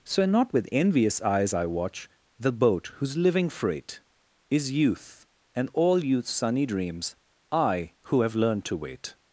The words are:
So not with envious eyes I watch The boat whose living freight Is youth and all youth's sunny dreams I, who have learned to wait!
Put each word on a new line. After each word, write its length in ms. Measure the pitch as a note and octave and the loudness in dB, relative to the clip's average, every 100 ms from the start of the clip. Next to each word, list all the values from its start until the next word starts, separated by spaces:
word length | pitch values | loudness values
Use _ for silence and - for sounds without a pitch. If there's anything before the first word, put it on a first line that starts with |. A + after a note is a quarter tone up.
So 220 | - - | -2 0
not 280 | F#3+ G#3+ B3 | 4 2 4
with 140 | B2+ F#2 | 0 0
envious 500 | B2+ F#3+ D3+ G#2+ - | 2 2 4 2 2
eyes 320 | A2 G2 G2+ | 0 0 0
I 120 | F2+ | 0
watch 440 | F2 E2+ F2+ - - _ _ _ | -2 -2 -4 -8 -18 _ _ _
The 120 | C3 | -4
boat 400 | A#2 A#2+ F2+ - | 2 2 2 -4
whose 220 | - C3+ D3 | -6 -4 2
living 320 | F3+ F3 E3+ | 2 2 -2
freight 520 | - G2+ D2 - - _ _ _ _ _ | -2 -4 -4 -10 -18 _ _ _ _ _
Is 220 | D3 C3+ | -2 0
youth 540 | C#3 C#3 F#2 - - - _ _ | 2 2 0 -8 -20 -20 _ _
and 140 | - C3+ | -6 -2
all 300 | - F3 F#3 | 0 2 2
youth's 280 | C#3+ C3 - | 0 -2 -2
sunny 340 | - A#2 B2+ | -4 -2 -2
dreams 500 | C#3 G2 F2+ E2+ - - _ _ _ | -2 -2 -4 -6 -10 -12 _ _ _
I, 420 | D#3+ C3+ F#2 E2+ _ | -2 0 -2 -6 _
who 180 | - C3+ | -2 0
have 140 | A2+ | 0
learned 300 | A2 A2+ G#2+ | 0 0 0
to 120 | - F2 | -4 -8
wait! 380 | C#2+ C2 - - _ | -8 -12 -16 -18 _